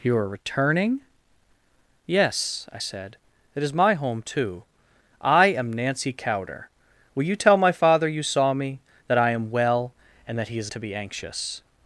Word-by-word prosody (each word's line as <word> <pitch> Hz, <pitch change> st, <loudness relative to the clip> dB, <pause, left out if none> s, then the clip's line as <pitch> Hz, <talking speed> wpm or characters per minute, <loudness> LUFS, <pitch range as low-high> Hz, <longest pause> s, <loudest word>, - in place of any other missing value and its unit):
You 120 Hz, -1 st, +2 dB
are 105 Hz, -3 st, -1 dB
returning?' 155 Hz, -, 0 dB, 1.1 s
"'Yes,' -, -, +1 dB
I -, -, -13 dB
said. -, -, -8 dB, 0.4 s
"'It 145 Hz, -, -5 dB
is 145 Hz, -1 st, -2 dB
my 190 Hz, +6 st, +5 dB
home, 125 Hz, -, -5 dB
too. 90 Hz, -5 st, -5 dB, 0.6 s
I 185 Hz, +2 st, +7 dB
am 130 Hz, -11 st, -1 dB
Nancy 130 Hz, +3 st, -3 dB
Cowder. 95 Hz, -6 st, -6 dB, 0.5 s
Will 135 Hz, +1 st, -1 dB
you 195 Hz, +5 st, -1 dB
tell 205 Hz, 0 st, +7 dB
my 185 Hz, -1 st, +5 dB
father 160 Hz, -1 st, +4 dB
you 155 Hz, -1 st, -4 dB
saw 135 Hz, -1 st, +2 dB
me, 135 Hz, -1 st, -6 dB, 0.3 s
that 125 Hz, -, +3 dB
I 120 Hz, 0 st, +4 dB
am 115 Hz, -1 st, -4 dB
well, 120 Hz, +1 st, +1 dB, 0.3 s
and 115 Hz, 0 st, -7 dB
that 110 Hz, -1 st, -4 dB
he 115 Hz, -1 st, -7 dB
is 105 Hz, -1 st, -7 dB
to 115 Hz, -, -9 dB
be 110 Hz, -3 st, -8 dB
anxious?' 105 Hz, -1 st, -7 dB
130 Hz, 170 wpm, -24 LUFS, 115-155 Hz, 1.1 s, I